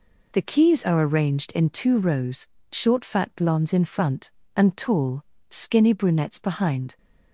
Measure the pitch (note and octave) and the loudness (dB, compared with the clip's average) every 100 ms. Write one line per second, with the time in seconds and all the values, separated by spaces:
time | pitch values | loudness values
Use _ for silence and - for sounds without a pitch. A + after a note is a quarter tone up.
0 | _ _ _ G3 - C#4+ E4 D#4+ - E3 | _ _ _ -4 -2 2 4 4 2 0
1 | D3+ D#3 D3 C#3+ - E3+ D#3+ - B3+ B3 | 2 0 0 -2 -4 -2 -2 0 0 2
2 | F#3 C#3 B2+ B2+ - - _ - A3+ A#3+ | 0 -2 -4 -8 -10 -16 _ -2 0 0
3 | - G3 - - E3 D#3+ D#3+ F3+ F3 - | -2 -4 -4 -2 0 0 0 0 0 -2
4 | D#3+ C3 - - - - G3 - - F#3 | -2 -4 -10 -20 -8 2 2 2 -2 -2
5 | C3 C3 _ - _ - - A3+ A3 G#3 | -2 -6 _ -20 _ -4 0 4 4 2
6 | F#3+ D#3+ D3 - G3 E3+ F3+ C3 C3 - | 2 0 -2 -6 -6 -2 -2 -2 -6 -12
7 | _ _ _ | _ _ _